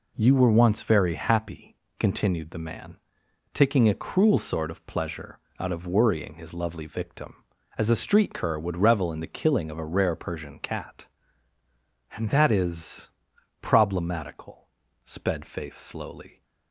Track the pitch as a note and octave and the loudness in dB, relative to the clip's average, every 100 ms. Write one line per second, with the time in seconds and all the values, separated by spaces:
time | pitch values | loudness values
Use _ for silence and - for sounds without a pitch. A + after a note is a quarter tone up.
0 | _ - A2 C3+ B2 A2 A#2 G2 - A2 | _ 2 4 6 6 6 4 2 2 2
1 | F2+ E2 - A2 - D#2 - _ _ _ | 2 -2 0 0 0 -16 -18 _ _ _
2 | G2+ G2 G2+ E2+ D#2+ F2+ E2 - - - | 0 2 0 -2 -4 -8 -8 -10 -14 -18
3 | _ _ _ _ _ - C#3 C#3 A2+ F#2+ | _ _ _ _ _ 0 2 6 4 2
4 | - F#3 G#3+ C3+ - E2 D#2+ E2+ - F#2 | -2 2 4 2 0 -4 -4 -8 -6 -6
5 | D#2+ - E2 - _ _ F#2 E2+ F2 F#2+ | -4 -8 -14 -16 _ _ -6 -4 0 2
6 | A#2+ D#2+ D2 D2+ D#2+ E2+ E2+ E2+ D#2 - | 4 2 -6 -14 -12 -6 -6 -6 -8 -8
7 | F2 - - - _ _ _ - A2 A#2 | -8 -10 -14 -16 _ _ _ -4 0 0
8 | - G#3+ G3+ - E2+ D#2 E2+ E2+ G#2 A2 | 4 2 2 -2 -4 -2 -4 2 4 4
9 | F2 D#2 D#2+ - D#3+ B2+ D#2 D#2 D#2+ F2+ | 0 -4 -8 -2 0 0 -4 -8 -2 0
10 | F#2 E2 - E2 D2+ C#2+ - A2 - - | 0 0 -6 -8 -10 -14 -8 -8 -10 -20
11 | - _ _ _ _ _ _ _ _ _ | -20 _ _ _ _ _ _ _ _ _
12 | _ - A2 C#3 D3+ G#2 F2 E2+ - - | _ -8 -2 2 2 2 0 -4 -8 -10
13 | - _ _ _ _ _ - A#2 G#2 F#2+ | -14 _ _ _ _ _ 2 4 4 0
14 | E2+ E2+ D2 - - - _ _ _ _ | -2 -4 -8 -14 -20 -20 _ _ _ _
15 | - - - D#2 D2 - D2 - - D#2+ | -16 -6 -4 -4 -8 -10 -10 -10 -12 -10
16 | D2 D2+ - _ _ _ _ | -10 -12 -18 _ _ _ _